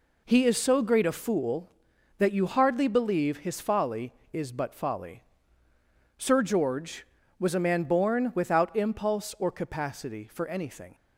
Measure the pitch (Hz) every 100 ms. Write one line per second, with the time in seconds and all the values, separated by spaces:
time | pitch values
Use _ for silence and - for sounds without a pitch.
0 | _ _ - 247 254 220 - 269 214 226
1 | 165 - - 196 120 143 175 _ _ _
2 | _ _ 196 202 180 262 269 247 277 226
3 | 226 180 147 147 180 - - 208 143 113
4 | 123 _ _ 160 139 123 123 - 147 107
5 | 90 107 _ _ _ _ _ _ _ _
6 | _ _ - 262 202 202 139 131 165 -
7 | - _ _ _ 185 180 175 175 151 170
8 | 208 233 247 180 175 165 175 220 214 208
9 | 208 208 - - 180 - 180 156 143 -
10 | 135 110 107 - 160 185 143 - 90 95
11 | _